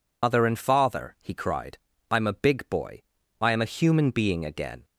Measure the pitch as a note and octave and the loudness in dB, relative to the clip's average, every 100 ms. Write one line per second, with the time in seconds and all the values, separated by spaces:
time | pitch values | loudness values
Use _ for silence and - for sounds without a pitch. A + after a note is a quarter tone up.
0 | _ _ B2 A#2+ A#2 A2+ - C3+ C3+ D2+ | _ _ 0 2 2 0 2 2 2 -2
1 | B1+ _ - F#2 F#2+ D2 B1+ - _ _ | -10 _ -12 -6 -4 -4 -6 -18 _ _
2 | _ A2+ G#2+ G2+ C#3 C3 - F2 C2 - | _ 0 0 2 0 0 -2 -4 -4 -14
3 | _ _ _ _ A2+ A2+ A2+ - E3 D#3 | _ _ _ _ 0 0 -2 0 2 4
4 | C#3+ A#2 G#2+ E2+ D2+ D2+ C#2 B1 _ | 2 2 0 0 -4 -6 -8 -10 _